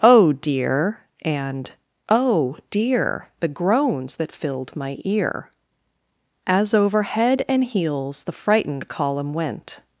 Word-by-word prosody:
"Oh, 225 -8 +10
dear!" 145 - -1 0.2
and 135 -4 -3 0.4
"Oh, 215 - +3
dear!" 235 +4 0
The 165 - 0
groans 175 - 0
that 160 +1 -4
filled 130 -4 -6
my 140 -2 -6
ear. 205 +2 -1 1.0
As 200 +3 +3
over 210 0 +4
head 240 +6 +1
and 260 -1 +3
heels 150 - -2
the - - -6
frightened 175 -8 0
column 145 -1 -3
went! 160 -8 -5
165 Hz, 120 wpm, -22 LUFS, 140-215 Hz, 1.0 s, Oh